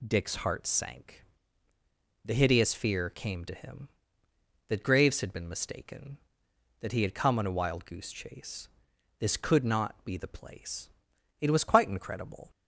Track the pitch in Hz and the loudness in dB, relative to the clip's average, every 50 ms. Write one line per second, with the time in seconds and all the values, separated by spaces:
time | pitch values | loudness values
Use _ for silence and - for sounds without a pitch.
0 | 120 107 110 101 - - - - - - 95 - - - - - - - - - | -2 2 2 2 2 0 -8 -4 -2 -2 -2 -2 -4 -2 -2 -2 -2 -4 -10 -16
1 | - - - - - _ _ _ _ _ _ _ _ _ _ _ _ _ _ _ | -20 -20 -20 -20 -20 _ _ _ _ _ _ _ _ _ _ _ _ _ _ _
2 | _ _ _ _ _ 107 117 123 139 123 127 120 110 - - - - 110 98 92 | _ _ _ _ _ -4 2 4 6 8 8 6 6 4 0 -2 0 0 0 0
3 | 87 87 - - - 110 95 87 82 - 95 - - - - - 139 - _ _ | -2 -4 -6 -6 -6 -6 -6 -6 -8 -10 -10 -12 -12 -14 -14 -14 -16 -18 _ _
4 | _ _ _ _ _ _ _ _ _ _ _ _ _ _ 110 98 - 131 131 135 | _ _ _ _ _ _ _ _ _ _ _ _ _ _ -6 -4 2 4 6 6
5 | 143 143 127 - - 92 - 90 85 85 82 - - - - - - - - - | 6 4 4 0 -4 -4 -6 -8 -8 -8 -8 -8 -8 -8 -10 -14 -12 -14 -16 -14
6 | - 143 139 - _ _ _ _ _ _ _ _ _ _ _ _ - 107 120 117 | -14 -16 -16 -16 _ _ _ _ _ _ _ _ _ _ _ _ -8 -2 0 2
7 | 104 95 - - - 139 123 113 101 98 92 90 87 87 85 87 - - 82 87 | 0 0 0 2 2 2 4 4 0 0 0 0 -2 -2 -4 -6 -10 -12 -12 -12
8 | - - - - - - - - - - - - - - _ _ _ _ _ _ | -12 -12 -14 -12 -14 -14 -14 -14 -14 -12 -12 -14 -14 -18 _ _ _ _ _ _
9 | _ _ _ _ 113 107 - - - - 165 147 123 113 113 110 107 - - _ | _ _ _ _ -2 -2 0 -2 2 4 4 4 4 2 0 0 -2 -4 -6 _
10 | _ - 92 87 - - - - - - 87 - - - - - - _ _ _ | _ -8 -6 -6 -8 -10 -12 -14 -14 -14 -18 -14 -12 -12 -12 -12 -12 _ _ _
11 | _ _ _ _ _ _ _ _ 151 147 151 156 - - - 226 226 101 98 92 | _ _ _ _ _ _ _ _ 0 2 2 2 4 6 6 6 6 6 -4 -4
12 | - - 104 92 - - - - - - _ _ _ | -4 -6 -8 -8 -8 -12 -12 -16 -18 -20 _ _ _